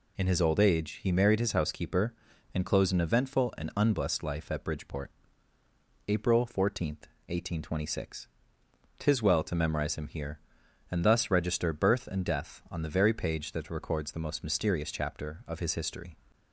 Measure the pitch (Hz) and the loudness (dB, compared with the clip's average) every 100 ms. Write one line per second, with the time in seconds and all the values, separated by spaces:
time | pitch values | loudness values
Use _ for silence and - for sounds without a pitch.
0 | _ - 92 85 82 80 104 82 80 - | _ -2 0 4 4 6 4 4 -2 -4
1 | 98 90 101 107 92 92 78 - 85 90 | 0 4 4 4 2 0 -2 -4 -2 0
2 | 113 _ _ - _ - 90 98 95 90 | 0 _ _ -20 _ -4 2 4 4 2
3 | 82 117 135 - 123 - 80 - 113 82 | 2 0 0 -2 -2 -4 -6 0 2 2
4 | 69 - 78 73 - 78 - 78 - 69 | -2 -4 -4 -6 -4 -4 -4 -6 -6 -8
5 | 67 _ _ _ _ _ _ _ _ _ | -8 _ _ _ _ _ _ _ _ _
6 | - 107 - 117 123 - 98 - 80 76 | -4 -2 4 2 2 0 0 0 -6 -6
7 | - _ - 87 - 82 - 82 76 - | -16 _ -6 -4 -2 -4 -2 -4 -2 -6
8 | - - - _ _ _ _ _ _ _ | -8 -14 -18 _ _ _ _ _ _ _
9 | - 131 107 82 - 85 82 78 76 - | 0 2 4 4 2 0 0 0 -2 -4
10 | 73 - 73 76 _ _ _ _ _ 87 | -8 -6 -8 -10 _ _ _ _ _ 0
11 | 92 117 - 90 87 - 85 76 98 123 | 4 2 4 2 2 -2 -2 2 2 2
12 | - 95 87 73 - - - 85 80 87 | 0 -4 -2 -2 -4 -18 -10 -6 -2 2
13 | 107 113 82 80 - 82 78 80 - 80 | 2 2 -2 -4 -4 -8 -6 -8 -2 -4
14 | 76 82 80 - 76 - 107 82 73 - | -4 -6 -6 -6 -6 -2 0 -2 -4 -4
15 | 73 - 76 80 - 82 82 - 80 - | -6 -4 -8 -8 -10 -6 -4 -4 -6 -8
16 | 90 - _ _ _ | -14 -16 _ _ _